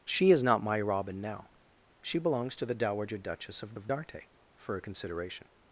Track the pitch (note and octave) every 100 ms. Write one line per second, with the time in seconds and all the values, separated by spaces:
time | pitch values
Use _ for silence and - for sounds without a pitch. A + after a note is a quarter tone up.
0 | - - F#3 E3 B2 A2 G#2+ G#2+ G#2 G2
1 | G2 F#2+ G#2+ G2+ - - _ _ _ _
2 | - E3+ E3 C3 B2+ - A#2+ A#2 A2+ G#2
3 | G#2 G#2+ F#2 E2+ - - G#2+ A2+ G#2 C#3
4 | D#3 - - _ _ _ - F#2+ G#2 F#2+
5 | F#2 E2+ F2+ - - _ _